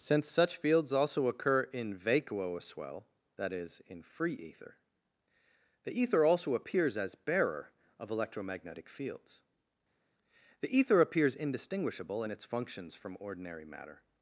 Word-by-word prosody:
Since 150 0 +2
such 175 +3 +4
fields 160 -3 +3
also 140 0 +2
occur 135 +2 +3
in 120 -6 -6
vacuo 95 -3 0
as - - -12
well - - -10 0.3
that 95 -1 -4
is, 85 -2 -9
in 90 -3 -15
free 165 - -4
ether 485 0 -15 1.0
the - - -7
ether 245 -10 +4
also 175 +2 +4
appears 170 -8 0
as 95 - -3
bearer - - 0 0.3
of 115 - -11
electromagnetic 105 -4 -6
fields. - - -11 1.2
The - - -4
ether 260 -8 +7
appears 155 -5 +4
indistinguishable 150 -2 -4
in 110 - -4
its 105 - -9
functions 115 -8 -7
from 95 -3 -12
ordinary 90 -5 -10
matter. 75 - -15
125 Hz, 140 wpm, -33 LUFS, 95-160 Hz, 1.2 s, ether